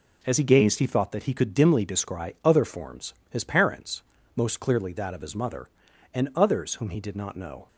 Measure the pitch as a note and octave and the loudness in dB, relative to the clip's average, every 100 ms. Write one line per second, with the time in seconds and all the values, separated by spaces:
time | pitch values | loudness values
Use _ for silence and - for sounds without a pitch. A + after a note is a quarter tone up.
0 | _ _ - B2+ C3 C3+ G#3 - C3 A2+ | _ _ -2 -2 6 6 6 2 0 0
1 | G2 G#2+ - B2+ A#2 G2 D#3+ C#3 F#2 F#2 | 0 -4 -6 -2 0 4 4 4 0 -4
2 | - F2 E2+ - D#3 D#3 A2+ F2+ C#2 B1 | -4 -8 -8 0 4 4 2 -6 -12 -14
3 | - _ _ A#2+ - E3 F#3+ C#2 - - | -18 _ _ -8 0 2 2 -2 -14 -16
4 | _ _ _ - A#2 - - A#2+ F#2 F2 | _ _ _ -4 -4 -2 0 0 -2 -6
5 | F#2+ F2 D#2 G#2 A#2+ C2 C2 _ _ _ | -8 -8 -10 -6 -6 -8 -16 _ _ _
6 | _ B2 C#3 E3 G3+ A#2 - - G#2+ E2+ | _ -4 -4 2 2 2 -4 -8 -6 -6
7 | G2+ G2 G2+ F#2 F2 B1 - | -8 -8 -8 -8 -12 -12 -18